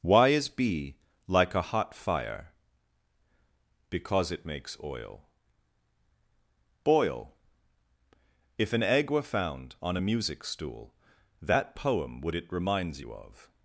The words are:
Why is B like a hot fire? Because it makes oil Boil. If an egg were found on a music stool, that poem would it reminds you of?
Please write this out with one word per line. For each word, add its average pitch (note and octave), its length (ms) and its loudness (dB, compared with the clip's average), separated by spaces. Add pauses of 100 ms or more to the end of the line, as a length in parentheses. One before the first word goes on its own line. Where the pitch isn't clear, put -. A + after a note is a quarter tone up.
Why A2 280 8
is D3 200 2
B D#2+ 460 -2 (320)
like F#2 260 6
a F#2+ 80 2
hot - 340 -4
fire? C2+ 580 -6 (1400)
Because F2+ 420 0
it E2 140 -8
makes D2 360 -10
oil A#1 440 -10 (1600)
Boil. F#2 500 2 (1200)
If G#2+ 140 0
an A#2 100 2
egg C3 280 2
were D3 120 0
found C#2+ 600 -4
on F2+ 160 -2
a - 20 0
music G2 460 -2
stool, A#1 500 -10 (480)
that - 320 0
poem C#2+ 460 -2
would D#2+ 160 -4
it - 160 -8
reminds F2+ 480 -2
you A#1+ 160 -14
of? G#1 360 -20 (160)